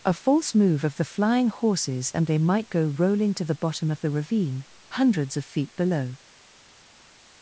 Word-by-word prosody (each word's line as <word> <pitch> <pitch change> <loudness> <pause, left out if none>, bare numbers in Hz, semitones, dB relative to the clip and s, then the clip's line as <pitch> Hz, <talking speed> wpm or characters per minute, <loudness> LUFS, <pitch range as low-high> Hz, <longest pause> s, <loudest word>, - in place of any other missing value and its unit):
A 190 - +3
false 270 - +1
move 185 -9 +4
of 150 -2 -2
the 170 - 0
flying 230 - +2
horses 150 - -1
and 165 - 0
they 155 -1 +1
might 190 +8 +1
go 165 -3 +1
rolling 195 +7 +1
to 185 - -4
the 160 -2 -3
bottom 160 -1 -2
of 155 - -5
the 160 - -1
ravine, 150 -2 -2 0.3
hundreds 165 - +1
of 145 - -4
feet 140 +1 -5
below. 160 -9 -1
165 Hz, 180 wpm, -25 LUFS, 150-205 Hz, 0.3 s, move